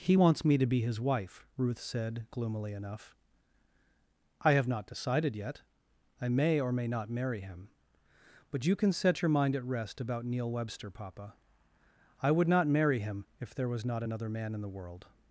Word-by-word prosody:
"He 185 +2 +6
wants 170 -4 +7
me 145 -2 +7
to 130 - +4
be 125 0 +2
his 115 -1 -2
wife," 125 -8 -2
Ruth 125 -3 -1
said, 115 -1 -5
gloomily 110 -3 -5
enough. 100 +1 -11 1.2
"I 155 - +6
have 135 -3 +4
not 110 -6 -2
decided 140 0 -1
yet; 105 -1 -8 0.6
I 125 - -2
may 145 +5 +3
or 125 -2 -1
may 125 -1 -1
not 115 -2 -3
marry 120 -3 -3
him. 95 0 -14 0.8
But 140 -1 -3
you 190 +4 +4
can 205 -3 +3
set 180 0 +2
your 170 - +3
mind 140 -2 +3
at 125 - -6
rest 120 -4 -5
about 120 -1 -4
Neil 120 -1 -2
Webster, 115 -3 -6
papa. 100 0 -13 0.9
I 135 - +3
would 170 +2 +5
not 175 -3 +5
marry 145 -4 +4
him 100 -1 -6 0.2
if 125 +1 -10
there 130 -2 -1
was 120 -1 -4
not 115 -1 -2
another 115 -1 -5
man 110 0 -5
in 105 - -6
the 100 - -7
world." 90 -2 -12
120 Hz, 190 wpm, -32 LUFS, 110-140 Hz, 1.2 s, wants